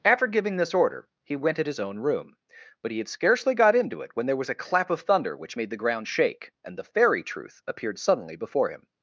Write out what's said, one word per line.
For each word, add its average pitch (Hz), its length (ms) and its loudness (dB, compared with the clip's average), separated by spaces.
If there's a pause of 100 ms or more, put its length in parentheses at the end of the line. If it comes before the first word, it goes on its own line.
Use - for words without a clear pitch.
After 247 240 4
giving 202 300 -2
this 170 160 0
order - 340 2 (160)
he 147 120 -6
went 156 240 -2
at 151 80 -2
his 143 120 -6
own 101 200 -6
room, 120 360 -2 (460)
but 117 100 -6
he 110 80 -2
had 110 80 -4
scarcely 220 480 2
got 220 200 6
into 127 260 0
it 67 120 -10
when 117 120 -2
there 135 100 0
was 131 140 -4
a 123 60 -4
clap 180 340 -2
of 170 120 -2
thunder 156 340 0
which 143 220 -12
made 113 160 -4
the 113 60 -8
ground 113 300 -2
shake, - 440 0 (140)
and 90 120 -12
the - 60 -10
Fairy 190 400 2
Truth - 440 -12
appeared - 320 -6
suddenly 87 380 0
before 110 340 0
him. - 180 -16 (140)